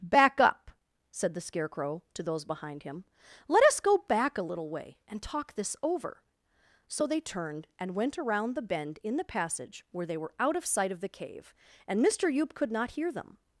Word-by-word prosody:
"Back 275 +9 +7
up," - - +5 0.4
said 185 -4 -2
the 175 - -6
Scarecrow 155 -2 -5
to 180 - -6
those 160 -2 -3
behind 150 -2 -8
him. 150 +7 -12 0.4
"Let 380 +9 +7
us 300 - +8
go 405 -1 +5
back 280 - +1
a 195 - -1
little 170 -2 -6
way 155 -1 -9
and 215 0 -9
talk 295 +5 -6
this 210 -2 -3
over." 340 +4 -3 0.6
So 300 - 0
they 310 +1 0
turned 160 - -7
and 185 0 -6
went 235 - -1
around 230 -5 -1
the 305 - -4
bend 155 -7 -4
in 220 +6 -2
the 360 - -1
passage, 165 - -4
where 175 -1 -6
they 170 -1 -4
were 160 0 -8
out 280 +7 +3
of 355 - -3
sight 195 -2 +2
of 185 -3 -8
the 195 - -5
cave - - -14 0.3
and 200 +4 +1
Mister 380 0 +4
Yoop 300 +3 0
could 290 -5 -2
not 230 +2 -1
hear 325 +3 -3
them. - - -11
205 Hz, 205 wpm, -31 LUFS, -, 0.6 s, us